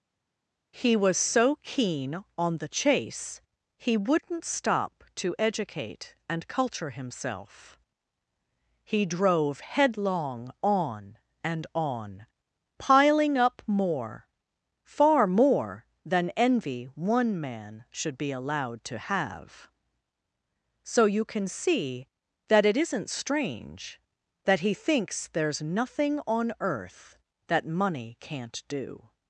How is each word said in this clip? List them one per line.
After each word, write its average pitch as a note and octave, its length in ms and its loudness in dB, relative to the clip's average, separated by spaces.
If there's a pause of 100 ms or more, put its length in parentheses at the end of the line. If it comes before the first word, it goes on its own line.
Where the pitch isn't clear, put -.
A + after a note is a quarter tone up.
(760)
He A#3 200 4
was F#3+ 200 4
so B3+ 460 2
keen E3 640 -4 (120)
on E3+ 220 -2
the D#3 80 -6
chase - 720 -2 (380)
he A3+ 180 0
wouldn't D4+ 480 0
stop - 600 -2 (100)
to - 240 -4
educate G3+ 760 -4 (120)
and E3 200 -4
culture A3+ 420 -2
himself; A#2+ 880 -10 (1040)
he G#3 240 0
drove E3 540 2
headlong F#3 880 -2 (140)
on, A#2+ 540 0 (260)
and D#3+ 200 -4 (120)
on, A2 500 -4 (500)
piling D4 640 6
up B3 300 2
more, D3 580 -2 (560)
far D4 460 4
more F3+ 580 2 (180)
than F3 260 0
envy D#3+ 680 0
one G#3+ 440 0
man A2 480 -8
should C#3+ 300 -6
be C#3+ 140 -4
allowed C3 500 -4
to A#2 160 -8
have; G2+ 680 -6 (1120)
so - 220 4
you G#3+ 200 2
can G3 220 -4
see C#3+ 640 -2 (400)
that G#3+ 160 6
it G#3 140 4
isn't D4 320 -2
strange B2+ 920 -6 (440)
that F#3+ 160 4
he G3+ 120 0
thinks - 580 -2
there's D#3 320 -2
nothing B3+ 680 -2
on A3+ 320 -2
earth B2 560 -6 (320)
that E3 180 0
money D#3+ 540 -2
can't B2 480 -10
do. A2+ 420 -8 (200)